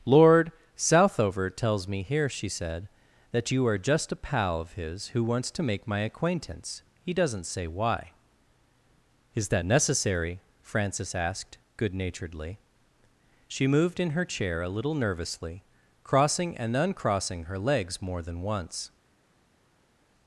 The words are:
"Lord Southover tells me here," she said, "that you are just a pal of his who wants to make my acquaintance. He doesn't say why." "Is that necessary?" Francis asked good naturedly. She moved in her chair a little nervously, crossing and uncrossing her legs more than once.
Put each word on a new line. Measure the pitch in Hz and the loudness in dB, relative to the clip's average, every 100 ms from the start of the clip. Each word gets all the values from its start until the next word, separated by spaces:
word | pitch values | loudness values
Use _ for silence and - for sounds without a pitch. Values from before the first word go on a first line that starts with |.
"Lord | - 139 160 165 165 - _ | 8 8 10 8 4 -6 _
Southover | - - 160 196 - 104 95 95 | -6 4 6 6 4 0 2 -4
tells | - 113 104 90 | 0 0 0 -2
me | 98 | -6
here," | 92 147 143 | -2 -2 -2
she | - 101 | -4 -6
said, | - 85 82 101 _ _ _ _ | -6 -6 -6 -10 _ _ _ _
"that | 120 - | -2 0
you | 131 123 | 2 2
are | 101 | 2
just | 135 156 - | 2 0 0
a | 165 | -8
pal | - 131 95 82 | -2 0 2 0
of | 82 | -4
his | - 80 90 - | -8 -8 -8 -4
who | 120 | -2
wants | 117 120 120 | 0 0 -2
to | - | -4
make | 139 101 - | -2 -2 -2
my | 104 | -2
acquaintance. | 110 - 165 180 - 82 - - _ _ | -2 -2 -2 -2 -6 -12 -12 -14 _ _
He | - | -4
doesn't | 180 165 104 | 0 0 -2
say | 85 - 85 | -6 -6 -6
why." | 87 113 107 - _ _ _ _ _ _ _ _ _ _ _ _ | -2 0 -2 -6 _ _ _ _ _ _ _ _ _ _ _ _
"Is | 117 101 | -6 0
that | 104 | 0
necessary?" | 85 135 - 135 107 90 82 90 _ _ | 4 4 4 0 0 0 -2 -6 _ _
Francis | - 113 101 - 92 | -6 -2 -2 -4 -6
asked | 92 85 95 - - _ - | -2 -2 -4 -12 -20 _ -4
good | 107 | -4
naturedly. | 95 92 - 85 80 78 104 _ _ _ _ _ _ _ _ _ | -2 -4 -6 -10 -8 -10 -12 _ _ _ _ _ _ _ _ _
She | - 135 | 0 4
moved | 143 175 175 | 4 4 0
in | 175 | 0
her | 151 175 | 0 -4
chair | - 95 82 | -2 -2 0
a | 90 | -2
little | 101 139 | -2 -2
nervously, | 156 110 85 82 - 82 92 _ _ _ _ | 0 0 -2 -6 -6 -10 -10 _ _ _ _
crossing | - 135 147 - 175 - | 2 4 4 0 -4 -4
and | 113 123 | -2 0
uncrossing | 180 - 120 98 - 87 | 0 0 0 0 -2 -8
her | 80 98 | -6 -4
legs | 110 139 87 - | 0 0 -2 -6
more | 92 90 | -6 -4
than | 82 87 | -6 -6
once. | 95 107 85 - - _ _ _ _ _ _ _ _ _ _ _ _ _ | -4 -4 -6 -10 -12 _ _ _ _ _ _ _ _ _ _ _ _ _